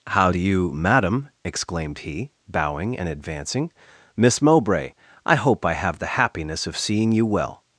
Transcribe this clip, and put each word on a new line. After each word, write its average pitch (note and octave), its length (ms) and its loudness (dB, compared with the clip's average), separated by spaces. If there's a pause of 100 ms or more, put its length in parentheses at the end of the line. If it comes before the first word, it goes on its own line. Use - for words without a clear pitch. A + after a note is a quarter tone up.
'How F#2+ 240 2
do F2+ 100 0
you, F2+ 340 0
Madam?' G2+ 560 2 (160)
exclaimed D#2+ 560 -6
he, F2+ 300 -8 (180)
bowing F2 500 -4
and F2 120 -6
advancing D#2 600 -6 (460)
'Miss A#2 240 4
Mowbray, G#2+ 520 4 (320)
I D#3 100 4
hope B2 320 2
I E2 80 2
have D#2+ 260 -4
the F2 80 -6
happiness D#2+ 600 -2
of E2 100 -8
seeing A2 340 0
you A2+ 140 4
well.' G#2 400 -2 (140)